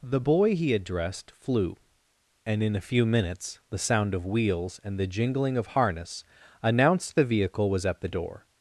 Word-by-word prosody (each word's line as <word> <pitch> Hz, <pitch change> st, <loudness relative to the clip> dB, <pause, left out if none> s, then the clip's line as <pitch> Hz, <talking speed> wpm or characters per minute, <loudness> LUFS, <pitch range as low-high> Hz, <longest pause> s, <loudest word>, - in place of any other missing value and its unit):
The 135 Hz, 0 st, -1 dB
boy 190 Hz, -, +4 dB
he 165 Hz, -6 st, +1 dB
addressed 90 Hz, -3 st, -4 dB
flew, 110 Hz, -10 st, -2 dB, 0.7 s
and 110 Hz, -1 st, 0 dB
in 110 Hz, -1 st, +1 dB
a 100 Hz, -, -1 dB
few 120 Hz, +6 st, +2 dB
minutes 100 Hz, -6 st, -1 dB
the -, -, -6 dB
sound 105 Hz, -5 st, +1 dB
of 90 Hz, -2 st, -4 dB
wheels 95 Hz, -4 st, -1 dB
and 100 Hz, -2 st, -7 dB
the 95 Hz, -, 0 dB
jingling 130 Hz, +6 st, -1 dB
of 110 Hz, 0 st, -5 dB
harness 90 Hz, -11 st, 0 dB, 0.4 s
announced 135 Hz, +13 st, +4 dB
the 155 Hz, -, +7 dB
vehicle 105 Hz, -3 st, 0 dB
was 95 Hz, -2 st, -1 dB
at -, -, -2 dB
the -, -, -5 dB
door. -, -, -7 dB
110 Hz, 180 wpm, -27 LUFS, 95-130 Hz, 0.7 s, the